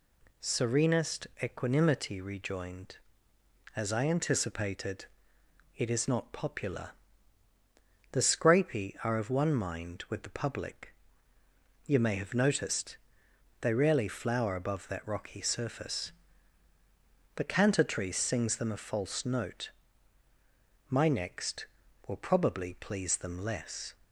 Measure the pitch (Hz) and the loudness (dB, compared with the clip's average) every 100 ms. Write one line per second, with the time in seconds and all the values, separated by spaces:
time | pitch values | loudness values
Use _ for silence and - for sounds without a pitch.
0 | _ _ - _ - - 120 135 160 165 | _ _ -20 _ -6 0 2 4 4 4
1 | 151 - - - 120 - 123 135 165 131 | 0 -6 -12 -8 -8 -4 0 4 4 4
2 | - 98 95 98 - 95 90 90 98 - | -2 -6 -6 -8 -6 -6 -6 -10 -14 -18
3 | _ _ _ _ _ _ - - 101 110 | _ _ _ _ _ _ -10 -6 -2 0
4 | 147 170 - 135 - - 101 95 101 95 | 2 0 2 0 0 -2 -4 -4 -6 -8
5 | - - _ _ _ _ _ - 117 117 | -12 -20 _ _ _ _ _ -6 -2 0
6 | - 120 - - 151 - 98 85 85 - | 0 0 -2 -8 -6 -4 -6 -6 -10 -16
7 | _ _ _ _ _ _ _ _ _ _ | _ _ _ _ _ _ _ _ _ _
8 | _ 135 - - 160 180 185 113 98 - | _ 0 0 6 8 8 4 -4 -6 -4
9 | 113 113 107 127 156 139 92 82 85 87 | -2 -2 0 0 2 2 0 -4 -8 -12
10 | - 104 - - 139 98 87 - - _ | -8 -8 -8 -4 -4 -4 -8 -10 -20 _
11 | _ _ _ _ _ _ _ _ - 139 | _ _ _ _ _ _ _ _ 2 4
12 | 117 98 98 120 135 - - - - - | 4 0 -2 2 2 2 -2 -4 -6 -16
13 | _ _ _ _ _ _ 123 113 151 151 | _ _ _ _ _ _ 0 4 4 4
14 | 101 - 120 123 110 92 95 98 - 95 | 2 -2 0 2 2 0 -2 -6 -6 -8
15 | - 101 - 104 - - 113 - - - | -4 -6 -6 -8 -4 -4 -4 -8 -8 -8
16 | - - _ _ _ _ _ _ _ _ | -8 -14 _ _ _ _ _ _ _ _
17 | _ _ _ - 143 175 208 202 151 - | _ _ _ -6 -2 4 6 6 4 2
18 | 95 - - 123 113 - 113 107 - 107 | -2 -2 0 2 2 0 -2 -4 -4 -4
19 | 95 - 127 127 95 - - _ _ _ | -2 -4 -2 -2 -2 -6 -12 _ _ _
20 | _ _ _ _ _ _ _ _ _ 131 | _ _ _ _ _ _ _ _ _ 2
21 | 156 117 90 - - - - _ _ _ | 4 2 -2 -6 -8 -8 -14 _ _ _
22 | - 101 - 185 151 92 90 90 - 101 | -10 -8 0 2 2 0 -8 -8 -8 -6
23 | 90 - 92 87 104 95 - - - - | -2 -4 -4 -6 -4 -6 -8 -10 -12 -14
24 | _ | _